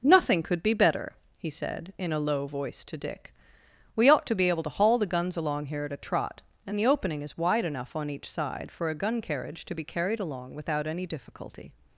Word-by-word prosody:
"Nothing 310 Hz, -, +8 dB
could 170 Hz, +1 st, -2 dB
be 215 Hz, -, +4 dB
better," 225 Hz, -, +3 dB, 0.2 s
he 165 Hz, -4 st, -5 dB
said 165 Hz, +4 st, -4 dB
in 180 Hz, -4 st, -3 dB
a 155 Hz, -, +1 dB
low 145 Hz, -2 st, 0 dB
voice 140 Hz, 0 st, -3 dB
to -, -, -8 dB
Dick. -, -, -9 dB, 0.6 s
"We 235 Hz, +5 st, +8 dB
ought 300 Hz, 0 st, +8 dB
to 230 Hz, -, +2 dB
be 185 Hz, -2 st, +4 dB
able 170 Hz, -2 st, +2 dB
to 155 Hz, -, -4 dB
haul 215 Hz, -, +5 dB
the 210 Hz, -6 st, -1 dB
guns 175 Hz, 0 st, 0 dB
along 150 Hz, -3 st, -2 dB
here 145 Hz, +1 st, -4 dB
at 145 Hz, -1 st, -5 dB
a -, -, -5 dB
trot; -, -, -3 dB, 0.2 s
and 205 Hz, +1 st, -3 dB
the 220 Hz, -, +3 dB
opening 190 Hz, -, +2 dB
is 145 Hz, 0 st, -8 dB
wide 180 Hz, +7 st, +2 dB
enough 140 Hz, -2 st, -5 dB
on 150 Hz, -1 st, -3 dB
each 140 Hz, -1 st, -5 dB
side 150 Hz, -5 st, -4 dB
for 165 Hz, -2 st, -3 dB
a 155 Hz, -, -2 dB
gun 220 Hz, +8 st, -1 dB
carriage 150 Hz, -, -5 dB
to 175 Hz, -, -6 dB
be 160 Hz, -, -5 dB
carried 180 Hz, +8 st, -2 dB
along 130 Hz, -8 st, -6 dB
without 150 Hz, 0 st, -2 dB
any 170 Hz, +4 st, -3 dB
difficulty." 160 Hz, -6 st, -11 dB
165 Hz, 230 wpm, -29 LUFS, 150-195 Hz, 0.6 s, Nothing